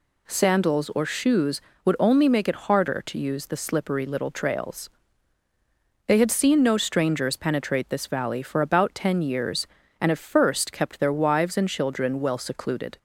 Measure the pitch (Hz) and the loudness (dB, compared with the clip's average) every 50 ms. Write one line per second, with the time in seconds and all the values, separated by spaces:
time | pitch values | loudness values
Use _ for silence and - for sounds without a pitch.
0 | _ _ _ _ _ - - - 202 190 185 190 180 170 151 147 147 - - - | _ _ _ _ _ -10 -2 2 2 4 4 4 2 2 0 0 -2 -2 -4 -4
1 | 156 - - - - 254 247 190 147 143 143 - _ _ _ _ _ 185 185 - | -4 -4 -6 -2 0 2 2 2 2 0 -2 -6 _ _ _ _ _ 0 2 2
2 | - 214 262 277 294 277 247 220 190 - 165 - - - 208 196 185 185 - - | 4 4 6 6 6 4 4 2 0 -2 -4 -4 0 2 2 2 2 0 -4 -6
3 | - - - 151 147 135 139 139 - - 151 - - - 160 156 - - 143 135 | -8 -8 -6 -4 -4 -4 -4 -6 -6 -8 -8 -8 -6 -2 -4 -4 -2 -2 -4 -4
4 | 135 139 143 135 135 135 - - - 139 117 65 - - - - - - _ _ | -4 -4 -4 -4 -4 -6 -6 -4 -4 -4 -2 -4 -6 -8 -12 -14 -16 -18 _ _
5 | _ _ _ _ _ _ _ _ _ _ _ _ _ _ _ _ _ _ _ _ | _ _ _ _ _ _ _ _ _ _ _ _ _ _ _ _ _ _ _ _
6 | _ - 208 214 240 226 - - - 277 302 302 262 233 220 214 - - - 180 | _ 2 4 4 4 2 2 2 4 4 6 6 6 4 4 2 0 0 0 0
7 | 165 160 160 147 135 131 - - - 160 151 143 - - 143 131 127 _ 143 139 | 2 2 0 0 -2 -4 -4 -2 -2 -2 -2 -2 -2 -2 -2 -4 -2 _ -6 -8
8 | - - 151 131 123 117 120 127 139 - - 156 151 147 175 175 196 - _ - | -6 -6 -4 -4 -4 -4 -4 -6 -8 -4 -2 -2 0 2 2 2 2 2 _ -4
9 | - 190 185 180 160 139 127 127 120 - - - - _ _ _ _ _ _ _ | -2 0 0 0 -2 -2 -2 -2 -2 -4 -4 -6 -8 _ _ _ _ _ _ _
10 | 160 165 160 - - - - 302 277 147 131 - - - - - 147 - - - | 0 0 0 -2 -6 0 2 2 2 4 2 -2 -6 -6 -4 -6 -6 -6 -2 -2
11 | 147 143 143 151 156 151 147 151 170 180 - 196 196 185 - - 143 135 135 - | -2 0 0 0 0 2 2 0 0 -2 -2 -2 -2 -2 -2 -4 -4 -4 -2 -4
12 | 131 127 131 139 139 139 127 127 - - 127 - - 135 127 117 113 - - _ | -4 -4 -2 -2 -2 -4 -4 -4 -6 -10 -10 -8 -6 -6 -6 -6 -6 -10 -12 _